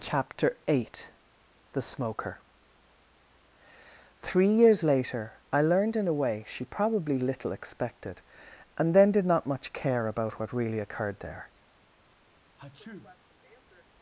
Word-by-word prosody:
CHAPTER - - -1
eight - - -2 0.6
THE - - -2
SMOKER - - 0 1.8
Three 185 +1 +3
years 220 -1 +7
later 130 -7 0 0.2
I 145 - +4
learned 190 +8 +2
in 210 -4 0
a 165 - +1
way 130 -7 -2
she 125 - -7
probably 205 - -1
little 130 0 -3
expected, - - -5 0.6
and 165 +4 +1
then 200 +1 +9
did 205 -3 +2
not 170 -2 +2
much 140 -1 -5
care 125 -5 -2
about 110 0 -5
what 110 +2 -7
really 115 -3 -2
occurred 105 -1 -6
there. - - -13
145 Hz, 115 wpm, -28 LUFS, 120-195 Hz, 1.8 s, then